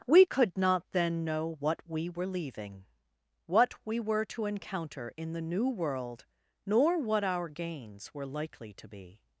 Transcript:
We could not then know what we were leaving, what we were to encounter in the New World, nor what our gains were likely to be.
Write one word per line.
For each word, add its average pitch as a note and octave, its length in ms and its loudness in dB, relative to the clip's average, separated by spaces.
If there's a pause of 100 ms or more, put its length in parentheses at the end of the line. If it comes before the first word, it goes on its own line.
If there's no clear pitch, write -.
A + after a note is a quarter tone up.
We F4+ 180 10
could B3+ 320 0
not F#3 340 2
then E3+ 320 0
know D#3+ 360 -2
what D3+ 260 0
we E3 240 -4
were F3 160 -4
leaving, A#2+ 600 -8 (600)
what A3 300 2 (100)
we A3+ 140 -2
were G#3+ 260 -2
to A3 200 -6
encounter E3+ 720 -6
in D#3+ 180 -6
the E3 80 -4
New F3 280 -2
World, C3+ 560 -4 (400)
nor C#4 320 4
what G#3+ 260 0
our F3+ 260 -2
gains D3 640 -8
were C#3 120 -6
likely C#3 480 -8
to - 140 -18
be. G2 340 -14 (180)